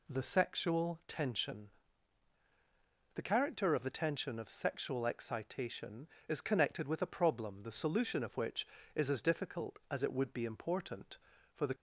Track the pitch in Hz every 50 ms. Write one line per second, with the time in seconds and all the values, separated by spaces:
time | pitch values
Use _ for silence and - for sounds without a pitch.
0 | _ - 123 131 131 - - 190 180 - - - - 175 165 165 165 170 170 -
1 | _ - - - 147 131 113 - - - 110 107 104 101 _ _ _ _ _ _
2 | _ _ _ _ _ _ _ _ _ _ _ _ _ _ _ _ _ _ _ _
3 | _ _ _ - - - 202 240 277 330 247 - 202 180 151 123 110 131 - -
4 | 165 156 147 - - 139 117 113 110 - - - - - - - - - 135 123
5 | 117 117 - - - - 135 110 107 _ - - 127 113 - - - 110 104 117
6 | 151 - - - - - 156 - - - 220 185 147 - - - 147 135 156 -
7 | 190 - - - 180 165 139 110 110 104 98 98 101 113 - - - 151 165 226
8 | 247 - - 151 120 104 - - 113 120 - - - - - - - - - -
9 | 147 123 143 120 - 165 165 - 190 - - 180 113 101 - - _ _ 147 123
10 | 127 123 123 127 135 - _ 127 117 113 110 - - 170 175 190 180 - - 98
11 | - - - - _ - - - - _ _ - 156 123 127 -